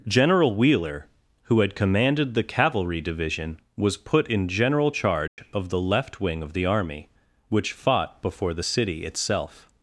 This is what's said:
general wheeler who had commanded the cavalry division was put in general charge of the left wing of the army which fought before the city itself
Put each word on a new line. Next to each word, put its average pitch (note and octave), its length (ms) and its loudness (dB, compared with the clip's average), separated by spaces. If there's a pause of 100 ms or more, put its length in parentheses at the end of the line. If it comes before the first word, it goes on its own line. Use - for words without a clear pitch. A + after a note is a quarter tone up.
general C3+ 480 4
wheeler F2+ 520 0 (360)
who A2+ 160 2
had G2+ 160 2
commanded B2 580 2
the A2+ 100 0
cavalry G2+ 580 0
division D#2+ 580 -4 (180)
was G2+ 200 0
put - 300 0
in G2+ 200 0
general C#3 460 0
charge D#2+ 520 -2 (120)
of F#2 160 -4
the F#2 100 0
left G2+ 400 -2
wing D#2+ 220 -2
of D2+ 100 -10
the F2+ 140 -2
army F2+ 420 -2 (400)
which G#2+ 240 -2
fought G#2+ 480 -2
before F2 320 -4
the E2+ 120 -6
city E2+ 440 -2
itself - 640 -6 (140)